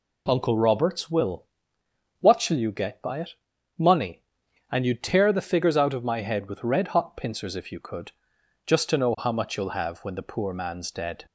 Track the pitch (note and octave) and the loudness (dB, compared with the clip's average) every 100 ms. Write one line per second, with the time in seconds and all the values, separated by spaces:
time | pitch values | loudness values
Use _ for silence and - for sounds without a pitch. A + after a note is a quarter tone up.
0 | _ _ - B2 - A2 A2+ G#2+ E3+ - | _ _ 0 2 2 4 4 4 2 0
1 | - E3 G#2+ E2+ _ _ _ _ _ _ | -2 0 0 -4 _ _ _ _ _ _
2 | _ _ F#3 A#3 - D3+ A2 G2+ G2+ - | _ _ 6 6 2 0 -2 -2 -6 -6
3 | - C#3+ F3 - _ _ _ - E3 F3+ | -8 -6 -10 -14 _ _ _ 2 4 4
4 | F#2+ F2 _ _ _ _ _ C3+ B2 A#2+ | 0 -8 _ _ _ _ _ -2 0 -2
5 | - F#3 G#3 F#3+ - F3 E3+ D3+ C#3+ C3 | 0 4 4 2 0 2 2 2 0 0
6 | A#2+ A#2 G2+ G#2 F#2+ G2+ A#2+ C#3+ F#3+ E3+ | -4 -4 -2 -4 -4 -6 0 0 2 0
7 | - - B2 G#2+ G2 F2+ - F2 - F2 | -2 -8 -8 -6 -6 -8 -8 -12 -10 -12
8 | E2+ _ _ _ _ _ - D#3+ - D3 | -12 _ _ _ _ _ 0 0 2 0
9 | B2 A2 A#2+ A2+ G#2+ - F#2+ F#2 E2+ F2 | 2 0 -2 -2 -4 -4 -4 -2 -4 -6
10 | G2+ F2+ - - G2 F2+ F2 F2 F2 - | -8 -8 -8 -6 -4 -4 -8 -8 -10 -8
11 | E2+ E2 - | -8 -8 -14